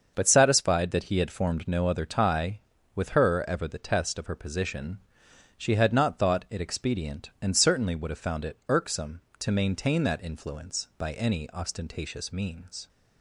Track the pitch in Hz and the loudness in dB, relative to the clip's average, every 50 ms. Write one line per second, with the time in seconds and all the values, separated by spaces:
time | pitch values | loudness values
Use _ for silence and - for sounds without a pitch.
0 | _ _ _ - 98 - - 139 135 131 139 - - - 87 85 87 87 - 107 | _ _ _ 0 2 6 8 8 8 8 6 2 4 4 2 2 2 2 0 -2
1 | - - 101 92 85 76 - - 95 87 85 80 - - 87 87 90 90 87 85 | 0 2 2 2 2 0 -2 -2 0 0 0 -2 -2 -2 0 2 2 2 0 0
2 | 80 - - - 110 95 82 80 82 90 107 - _ _ _ _ _ _ _ 98 | -4 -2 0 2 2 2 2 0 -2 -4 -6 -10 _ _ _ _ _ _ _ -6
3 | 92 - - 151 131 92 85 87 - - 90 78 82 76 - - - - 113 90 | -4 2 4 4 6 6 4 2 0 -2 -4 -4 -4 -6 -8 -10 -4 0 0 0
4 | 80 - - - - - 87 - - 76 76 92 92 - - 67 69 80 95 101 | 0 -2 -6 -8 -8 -8 -10 -8 -8 -6 -4 -4 -4 -4 -6 -8 -8 -8 -10 -12
5 | _ _ _ _ _ - - - - _ _ _ - - 113 104 113 107 113 131 | _ _ _ _ _ -20 -20 -20 -20 _ _ _ -2 0 2 4 4 4 6 4
6 | 147 135 - _ 104 92 90 92 - _ 110 92 87 - - - - 123 123 90 | 4 2 2 _ 2 2 2 2 -2 _ -6 -6 -6 -6 -6 -4 -2 -2 -2 -2
7 | 80 76 71 76 - - _ _ - 98 92 - - 160 180 139 113 92 85 78 | -4 -6 -8 -10 -12 -18 _ _ -2 0 2 4 4 4 4 2 0 -2 -2 -4
8 | 80 78 76 - - 90 82 78 73 78 - _ _ - 131 165 - - - - | -4 -6 -8 -4 -4 -4 -4 -2 -4 -8 -10 _ _ 0 0 0 0 -2 -6 -6
9 | 78 73 80 85 _ _ _ _ - - 101 101 98 98 92 - - 135 147 170 | -6 -8 -10 -16 _ _ _ _ -2 0 2 2 2 2 0 0 0 0 0 2
10 | 156 98 78 - - 85 78 - - 73 71 76 80 95 - - - _ _ _ | 2 0 -2 -2 -4 -8 -8 -8 -8 -10 -10 -10 -12 -8 -8 -10 -10 _ _ _
11 | 82 78 76 - 113 117 101 80 73 - - 90 87 - - - 85 78 - - | -6 -6 -4 -2 -2 0 0 -2 -4 -8 -8 -8 -8 -6 -6 -8 -8 -8 -8 -10
12 | 80 - - - - - 87 92 101 90 82 85 92 92 - - - _ _ _ | -10 -8 -10 -10 -10 -8 -6 -6 -6 -6 -6 -10 -16 -16 -16 -16 -16 _ _ _
13 | _ _ _ _ | _ _ _ _